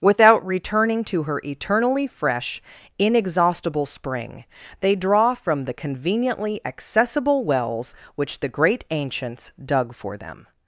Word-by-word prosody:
Without 215 +2 +8
returning 215 +5 0
to 180 -7 -1
her 145 -2 -3
eternally 230 - 0
fresh, 125 - -2 0.4
inexhaustible 175 -7 +2
spring, 130 -3 -7 0.3
they 195 0 +3
draw 205 +6 +3
from 155 - -2
the 125 - -6
conveniently 210 - -3
accessible 270 +4 +1
wells 120 - -1 0.2
which 145 0 -2
the 140 - -3
great 160 - +1
ancients 135 -5 -4
dug 130 -3 -1
for 105 -3 -10
them." - - -16
175 Hz, 125 wpm, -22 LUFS, 140-220 Hz, 0.4 s, Without